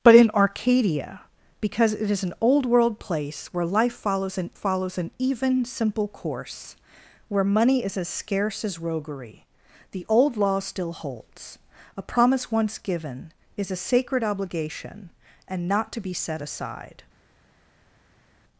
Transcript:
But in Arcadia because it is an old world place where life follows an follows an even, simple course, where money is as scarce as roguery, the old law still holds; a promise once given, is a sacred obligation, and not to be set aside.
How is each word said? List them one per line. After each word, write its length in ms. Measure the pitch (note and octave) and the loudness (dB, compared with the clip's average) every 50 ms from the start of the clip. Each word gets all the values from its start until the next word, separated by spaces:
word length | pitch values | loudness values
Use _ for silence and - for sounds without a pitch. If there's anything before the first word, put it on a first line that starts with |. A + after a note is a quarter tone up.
| _ | _
But 120 | A#3+ A3+ | 12 10
in 160 | A#3+ A#3+ A3 | 10 10 8
Arcadia 880 | - G#3 G3 F#3+ - - - B3 B3 B3+ A3+ F#3+ D3+ C#3+ - - - F#3+ - _ _ _ _ _ _ _ | 6 2 2 2 0 -2 0 2 2 4 2 2 0 -2 -4 -6 -12 -16 -18 _ _ _ _ _ _ _
because 320 | - G#3 - - A#3 G#3+ G#3+ | -6 -4 2 2 2 2 2
it 160 | - A3 G3+ | -2 -2 -2
is 140 | G#3 F#3 G3 | -2 -2 -2
an 100 | F3 - _ | -6 -4 _
old 240 | - A#3+ C#4 D4 B3 | 2 4 4 4 2
world 340 | B3 A#3+ A#3+ A#3+ A#3 G#3 - | 4 4 4 4 2 0 -6
place 500 | - - F3+ D3+ D3 C#3+ - - - - - | -6 -4 -4 -2 -2 -6 -8 -12 -14 -6 -4
where 120 | F3 F3 | -2 -2
life 280 | E3+ F#3+ G#3+ A#3 B3 A#3+ | 0 2 2 2 2 -2
follows 440 | - - G#3 G3 F#3+ F#3+ F#3+ - | -4 -4 -2 -2 -2 -2 -4 -4
an 120 | F#3+ E3+ - | -4 -6 -6
follows 460 | _ - - G3 F#3+ F#3 F#3 F#3 - | _ -4 -2 -2 -2 0 -2 -4 -4
an 120 | F#3+ E3 E3 _ | -4 -6 -6 _
even, 480 | - B3+ C4 C4+ G#3+ C4+ C4 C4 C4 A#3+ | -4 -2 -2 -2 0 0 0 0 0 0
simple 420 | - - - A3+ A3 G#3 A3 G#3 | -4 -4 -2 -2 -2 0 -2 -4
course, 680 | G#3 - - - D#3+ C3 B2 C3 - - - - - - _ _ _ - - - - - _ _ _ | -4 -6 -8 -6 -6 -4 -4 -8 -10 -14 -16 -18 -20 -20 _ _ _ -20 -20 -20 -20 -20 _ _ _
where 140 | G3+ G3 G3 | 0 2 2
money 400 | G3 G3+ G#3+ A#3 B3+ C4+ B3+ - | 4 4 4 4 4 4 2 0
is 140 | G3 - | -2 -4
as 100 | G3 F3 | -4 -6
scarce 560 | - - - - - G3+ G3 G3+ G#3+ - - - | -4 -8 -10 -4 -2 -2 0 0 -2 -4 -4 -6
as 140 | G3+ E3+ | -6 -6
roguery, 680 | E3 E3 E3 E3 D#3+ D3 D#3 C#3+ C3+ B2+ A2 - - _ _ _ _ _ _ - - - _ | -4 -4 -4 -4 -4 -4 -6 -10 -10 -10 -14 -16 -20 _ _ _ _ _ _ -20 -20 -20 _
the 140 | - F#3 - | -10 -10 -2
old 300 | - A3 A#3 C#4 D4+ A#3 | 2 4 4 4 4 2
law 220 | G#3 G3+ G3 G3 G3 | 0 0 2 2 -2
still 340 | F#3+ - - - F3+ E3+ E3+ | -2 -6 -6 -6 -6 -6 -6
holds; 640 | - - C#3+ B2 A#2 - _ _ - - - - _ _ _ _ - - - _ | -6 -8 -8 -8 -8 -14 _ _ -20 -20 -20 -20 _ _ _ _ -20 -20 -14 _
a 60 | - - | -14 -12
promise 480 | - - A#3+ A#3+ B3 C4+ B3+ - - | -2 2 4 4 4 4 0 -2 -2
once 260 | A3 A3 A3 G#3 - | 0 0 0 -2 -4
given, 540 | - - - F3 E3 D#3+ C#3+ B2 B2+ - D#3+ _ _ _ _ _ | -6 -4 -4 -4 -4 -4 -8 -8 -8 -12 -14 _ _ _ _ _
is 140 | - G3 - | -8 -6 -6
a 40 | F#3 | -6
sacred 480 | F3 - - B3+ B3 B3+ - C4+ B3+ A3+ | -8 -2 0 2 0 2 0 -2 -2 -2
obligation, 840 | G#3+ G3+ F#3+ G3 F3+ - E3 D#3 D#3 - - - - - - - E3+ _ _ _ - - _ _ | -2 -2 -4 -6 -4 -4 -4 -4 -4 -8 -10 -14 -14 -14 -16 -16 -18 _ _ _ -20 -20 _ _
and 200 | - F#3+ F3+ F3 | -8 -6 -4 -2
not 240 | F3 G3 G#3+ A3 - | 0 0 0 0 -4
to 80 | - A#3+ | -8 -8
be 140 | F3 F#3 F3+ | -8 -6 -6
set 280 | - - - D#3 D#3+ | -6 -6 -6 -6 -6
aside. 640 | C#3+ C#3+ - - C3 A2+ A#2 - - - - - - _ _ _ _ _ _ _ _ _ _ _ _ _ _ _ _ _ _ _ _ _ _ _ _ _ _ _ _ _ _ | -6 -10 -8 -8 -8 -8 -8 -12 -14 -16 -20 -20 -20 _ _ _ _ _ _ _ _ _ _ _ _ _ _ _ _ _ _ _ _ _ _ _ _ _ _ _ _ _ _